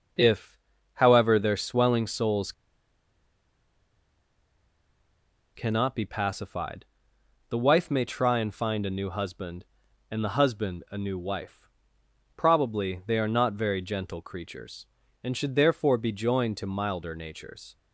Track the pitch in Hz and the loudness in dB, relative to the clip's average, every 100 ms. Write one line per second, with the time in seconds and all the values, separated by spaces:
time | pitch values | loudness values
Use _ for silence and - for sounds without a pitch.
0 | _ - 117 104 - _ _ _ _ - | _ 4 4 4 -4 _ _ _ _ 4
1 | 127 120 113 110 104 101 - 120 123 120 | 8 8 8 4 4 -2 -2 2 2 2
2 | 110 - 110 104 95 - _ _ _ _ | -2 -2 -2 -2 -4 -12 _ _ _ _
3 | _ _ _ _ _ _ _ _ _ _ | _ _ _ _ _ _ _ _ _ _
4 | _ _ _ _ _ _ _ _ _ _ | _ _ _ _ _ _ _ _ _ _
5 | _ _ _ _ _ - 113 110 131 120 | _ _ _ _ _ -6 -2 0 -2 -2
6 | 104 - 101 - 98 87 80 87 _ _ | -6 -4 -4 -4 -10 -8 -8 -12 _ _
7 | _ _ _ _ _ 120 123 165 - 139 | _ _ _ _ _ 0 4 2 2 -2
8 | 120 - 127 120 110 - 113 110 101 95 | -2 0 0 2 -2 -2 -2 -2 -2 -4
9 | 98 92 98 - 90 87 - _ _ _ | -4 -4 -8 -8 -10 -10 -16 _ _ _
10 | _ 110 107 107 143 104 101 87 - 101 | _ -4 -2 2 0 0 -6 -6 -10 -6
11 | 101 92 90 95 78 _ _ _ _ _ | -6 -4 -6 -6 -8 _ _ _ _ _
12 | _ _ _ - 165 165 127 107 95 90 | _ _ _ 0 4 4 2 0 -2 -4
13 | 95 113 107 117 120 104 107 95 92 98 | -2 -2 2 2 0 0 -2 -2 -2 -6
14 | 90 85 - 92 85 64 58 - - _ | -6 -10 -10 -12 -12 -14 -16 -18 -20 _
15 | _ _ 127 127 143 131 151 156 147 120 | _ _ -8 -4 -2 4 2 4 2 2
16 | 113 101 113 127 117 104 98 98 101 90 | 0 -2 0 0 0 -4 -4 -4 -4 -4
17 | 82 82 80 76 - - - _ _ | -8 -10 -10 -12 -16 -18 -20 _ _